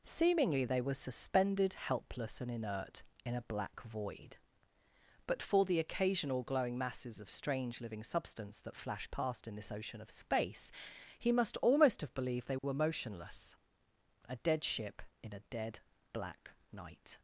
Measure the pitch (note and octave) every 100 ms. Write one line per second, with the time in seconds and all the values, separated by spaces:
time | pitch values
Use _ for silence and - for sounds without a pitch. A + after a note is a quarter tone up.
0 | - - E4+ E4+ A3 C3+ B2 B2+ B2+ C3
1 | - - - F#3+ G3 G3 F#3+ - - A#2+
2 | - - A2 - A#2+ A#2 A2 G2 - -
3 | - _ B2 A#2+ - G#2 G2+ - A2 A2
4 | G#2 - G#2+ - _ _ _ _ _ _
5 | - - - - - G3 F3+ E3+ D#3+ -
6 | F#3+ F#3 C#3+ B2+ B2 C3+ B2 B2 B2+ -
7 | B2 G2+ G#2 - - C3 B2 A#2 A#2 A2
8 | - E3+ - - G#2 - A2 - - G2+
9 | - - C3 B2 - G#2 - G#2+ G#2+ G#2+
10 | G2+ - - C4 F#2 - - - - -
11 | - - A#3 A#3+ A3+ - A3+ C#4+ D4 -
12 | - - B2+ B2 - C3 C#3 C#3 D#3 -
13 | A#2+ F#2+ D#2+ - - - _ _ _ _
14 | _ _ - B2+ - D#3 - - G#2+ -
15 | - _ G#2 G2+ - A#2 A2 - _ _
16 | _ A2+ F2+ D#2+ - - _ G2+ E2+ -
17 | - -